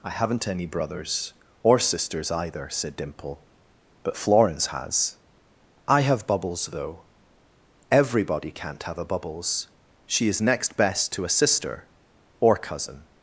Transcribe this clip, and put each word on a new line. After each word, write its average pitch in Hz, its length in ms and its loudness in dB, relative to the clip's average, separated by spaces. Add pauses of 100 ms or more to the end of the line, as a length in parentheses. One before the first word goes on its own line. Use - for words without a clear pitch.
"I 104 60 -8
haven't 113 380 -2
any 90 180 -4
brothers, 80 680 -6 (280)
or 120 160 8
sisters - 540 -2
either," 82 380 -4
said - 280 -6
Dimple, 71 540 -10 (560)
"but - 100 -2
Florence 104 520 4
has. - 500 -4 (680)
I 139 140 4
have 131 260 2
Bubbles, 90 400 -2
though. 78 400 -10 (840)
Everybody 110 640 2
can't 76 300 -10
have 82 140 -8
a 85 80 -6
Bubbles; 85 680 -4 (360)
she 113 220 0
is 95 120 0
next 117 360 2
best 98 360 2
to 92 120 -4
a 85 40 -4
sister, - 600 0 (500)
or 113 160 6
cousin." 71 540 -8 (140)